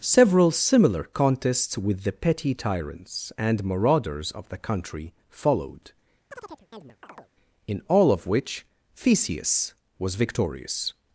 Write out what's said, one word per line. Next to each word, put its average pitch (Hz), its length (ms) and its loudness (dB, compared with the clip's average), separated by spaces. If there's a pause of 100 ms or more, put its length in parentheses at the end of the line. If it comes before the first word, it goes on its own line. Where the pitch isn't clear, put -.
Several 180 460 6
similar 160 540 4
contests 131 720 0
with 98 280 -2
the 101 60 0
petty 151 440 -2
tyrants 82 800 -8
and 110 280 0
marauders 95 680 0
of - 160 -14
the 92 100 -12
country 82 560 -8 (160)
followed, 76 640 -4 (1800)
in 101 220 -6
all 175 240 4
of 90 140 -2
which - 400 -4 (280)
Theseus - 800 0 (260)
was 92 180 -4
victorious. 90 760 -4 (220)